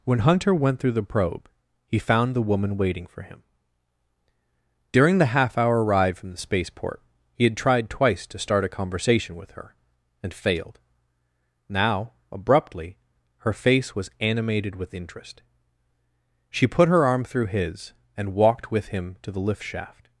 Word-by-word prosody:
When 125 -1 +1
Hunter 180 - +4
went 135 -5 +1
through 130 -2 0
the 110 -1 -1
probe, 100 - -3 0.4
he 110 - -1
found 120 +4 +2
the 120 - +1
woman 100 -2 -1
waiting 90 -3 -2
for - - -17
him. - - -19 1.5
During 155 +9 +6
the 165 - +6
half 125 -2 +1
hour 115 -1 +3
ride 95 -4 +2
from 95 - -14
the 90 -2 -10
spaceport, 90 - -5 0.3
he - - -1
had 115 -2 +4
tried 125 -1 +2
twice 110 -2 +1
to - - -14
start 100 -1 +1
a - - -3
conversation 95 +1 -1
with 85 - -16
her, - - -18 0.5
and - - -8
failed. - - -3 0.9
Now, 105 +2 0 0.2
abruptly, 85 +4 0 0.4
her - - -2
face 130 -1 +2
was 95 -3 -6
animated 110 -2 -1
with 95 0 -10
interest. 85 -3 -14 1.1
She 130 - +2
put 175 +3 +5
her 170 -4 +6
arm 125 0 +2
through 120 -1 -3
his 95 -1 -5 0.2
and 100 -2 -6
walked 110 +4 +3
with 110 -2 -2
him 90 -3 -8
to 105 - -10
the 95 - -7
lift 100 +1 -3
shaft. 105 - -11
110 Hz, 165 wpm, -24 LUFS, 95-125 Hz, 1.5 s, During